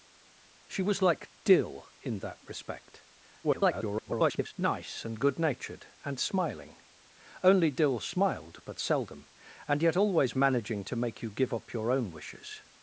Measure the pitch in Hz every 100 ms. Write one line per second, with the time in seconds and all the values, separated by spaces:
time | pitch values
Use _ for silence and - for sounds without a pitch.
0 | _ - _ _ - - - - 185 190
1 | 185 156 - _ - 175 95 69 - -
2 | 135 107 95 - - 104 - - - -
3 | - _ - - 151 135 196 - 104 104
4 | - 226 156 - - - 180 101 - -
5 | 113 110 139 131 160 147 - 85 - -
6 | 143 139 - 190 160 82 73 - - _
7 | _ - - - 185 196 165 135 147 120
8 | - 180 190 82 78 - - - - 147
9 | 110 76 - - - - - 147 165 165
10 | 208 175 131 131 135 127 107 104 98 117
11 | 120 - 113 107 127 113 - 117 110 131
12 | 107 78 - - - - - -